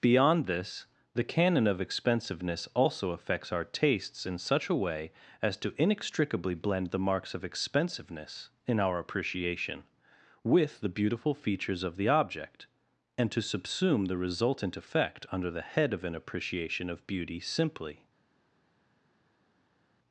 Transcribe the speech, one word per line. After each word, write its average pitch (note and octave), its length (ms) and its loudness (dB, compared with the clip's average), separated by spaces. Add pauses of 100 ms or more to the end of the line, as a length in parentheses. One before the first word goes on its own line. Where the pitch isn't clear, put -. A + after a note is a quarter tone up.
Beyond C3+ 460 6
this - 400 -4 (260)
the A#2 100 0
canon D#3+ 440 4
of F#2+ 120 2
expensiveness F#2 920 0
also B2 380 2
affects - 400 -4
our E2+ 140 -2
tastes - 600 -2
in F2+ 140 -4
such - 280 0
a F3+ 80 0
way E2 360 -2 (300)
as G#2 160 0
to - 200 -4
inextricably C3+ 800 0
blend F#2+ 320 -2
the F#2 120 -2
marks F#2+ 360 0
of F2+ 100 -6
expensiveness, - 1040 -4 (160)
in A#2 140 2
our F#2+ 180 2
appreciation, F2 840 -4 (600)
with C#3 360 4
the G#2 100 -2
beautiful G#2+ 460 0
features G2 480 -2
of F2 140 -4
the G2 120 2
object, G#2 580 0 (520)
and A#2 120 2
to - 100 0
subsume G#2+ 680 0
the F#2 80 0
resultant F2+ 640 0
effect - 540 -2
under F2+ 180 0
the E2 120 -6
head C#3+ 300 0
of F2+ 120 -4
an E2+ 100 -2
appreciation F2 720 -4
of E2+ 200 -8
beauty E2+ 320 -4
simply. A2+ 640 -4 (2000)